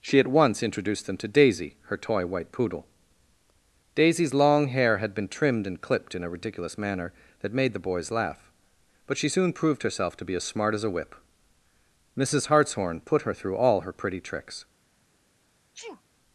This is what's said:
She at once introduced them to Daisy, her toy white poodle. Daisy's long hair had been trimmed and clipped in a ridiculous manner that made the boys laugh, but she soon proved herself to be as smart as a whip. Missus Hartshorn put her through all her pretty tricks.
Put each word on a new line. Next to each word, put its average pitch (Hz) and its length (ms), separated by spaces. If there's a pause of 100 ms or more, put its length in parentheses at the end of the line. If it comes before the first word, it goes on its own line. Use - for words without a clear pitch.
She - 180
at 131 80
once 131 360
introduced 104 420
them 95 120
to - 100
Daisy, 104 560
her 101 140
toy 98 280
white 87 260
poodle. 101 360 (1040)
Daisy's 160 400
long 143 360
hair 123 280
had 101 160
been 101 140
trimmed 117 400
and 90 120
clipped - 360
in 90 80
a 87 60
ridiculous 87 480
manner 95 360 (280)
that 101 120
made 131 200
the 98 60
boys 87 300
laugh, 107 420 (540)
but 139 120
she 151 120
soon 180 240
proved 156 320
herself 95 340
to - 80
be 90 100
as 85 80
smart 107 300
as 107 120
a 110 40
whip. 85 260 (1000)
Missus 135 320
Hartshorn 104 540
put - 220
her 107 100
through 98 240
all 113 240
her 90 120
pretty 92 280
tricks. - 440 (1700)